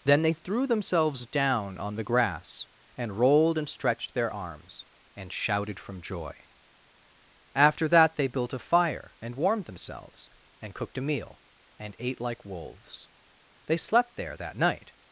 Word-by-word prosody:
Then 145 +2 +6
they 160 0 +3
threw 195 - -2
themselves 165 - +2
down 120 -8 0
on 105 +3 -6
the 110 - -4
grass 110 -8 +2 0.3
and 115 -4 -6
rolled 150 +6 +5
and 150 -1 -2
stretched - - 0
their 120 -2 -1
arms 85 -3 -6 0.3
and 95 -2 -12
shouted 100 -1 -2
from 95 -3 -12
joy. 85 -4 -8 1.2
After 150 +3 +5
that 160 -1 +7
they 140 -2 +1
built 125 0 -4
a 130 - -4
fire 170 +2 0
and 120 +1 -8
warmed 190 +6 0
themselves 90 -4 +1 0.3
and 105 -2 -12
cooked - - -8
a - - -3
meal 140 -4 -4 0.4
and 105 -1 -11
ate 125 0 -4
like 120 -3 -6
wolves. 95 -4 -8 0.6
They 160 +2 +1
slept 240 +6 +4
there - - -7
that - - -9
night. - - 0
125 Hz, 160 wpm, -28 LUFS, 105-160 Hz, 1.2 s, that